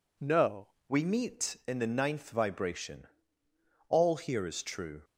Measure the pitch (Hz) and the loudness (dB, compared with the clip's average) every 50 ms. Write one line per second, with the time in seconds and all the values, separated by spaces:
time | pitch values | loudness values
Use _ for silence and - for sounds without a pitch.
0 | _ _ _ _ 143 139 156 170 143 107 104 98 101 _ _ _ _ _ 139 143 | _ _ _ _ -2 2 4 6 4 4 2 -6 -16 _ _ _ _ _ 0 0
1 | 160 180 202 240 254 196 - - - - - - _ - 127 127 117 113 117 127 | 2 2 0 0 -2 -4 -4 -6 -6 -6 -6 -8 _ -6 -2 0 0 0 0 0
2 | 135 143 151 147 - - - 113 110 101 90 - 98 90 85 - - - 76 65 | 0 0 -2 -6 -10 -4 0 0 0 0 0 -2 -2 -2 -2 -6 -10 -10 -12 -16
3 | 65 - _ _ _ _ _ _ _ _ _ _ _ _ _ _ _ _ - 160 | -18 -20 _ _ _ _ _ _ _ _ _ _ _ _ _ _ _ _ 4 6
4 | 170 175 165 - - - 131 107 92 85 78 - - - - - 87 78 76 73 | 6 6 4 0 -2 -2 -2 -2 -2 -2 -6 -8 -8 -8 -8 -6 -8 -8 -10 -12
5 | - _ _ | -16 _ _